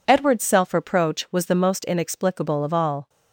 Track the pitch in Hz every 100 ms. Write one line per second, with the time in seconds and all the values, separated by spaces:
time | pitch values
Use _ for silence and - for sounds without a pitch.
0 | - 277 285 233 - 196 180 170 - 185
1 | 160 156 - 180 175 180 185 190 - 175
2 | 160 - 185 - 160 147 147 170 160 143
3 | 135 _ _